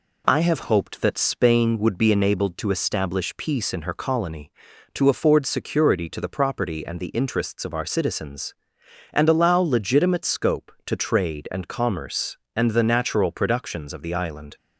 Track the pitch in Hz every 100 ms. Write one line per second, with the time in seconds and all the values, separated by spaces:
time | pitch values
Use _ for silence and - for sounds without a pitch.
0 | _ _ - 135 170 160 - 107 - -
1 | 107 - - - 123 120 117 110 110 92
2 | 110 101 101 101 98 - 104 95 - 101
3 | 92 92 - - - 139 - 90 85 -
4 | - 127 87 78 73 _ - - _ -
5 | 139 131 156 151 135 120 - 147 156 87
6 | 85 - 90 - 135 - 92 78 - 87
7 | - 104 135 90 - - 90 80 78 -
8 | 143 - 73 71 - _ _ _ _ -
9 | - - 156 160 170 180 175 123 101 135
10 | 180 180 - - 104 73 - _ - 113
11 | - 110 87 76 - 95 87 - 120 90
12 | 67 - - - _ - 117 110 113 120
13 | 123 107 92 - 98 120 - 85 73 78
14 | 82 87 87 73 73 - _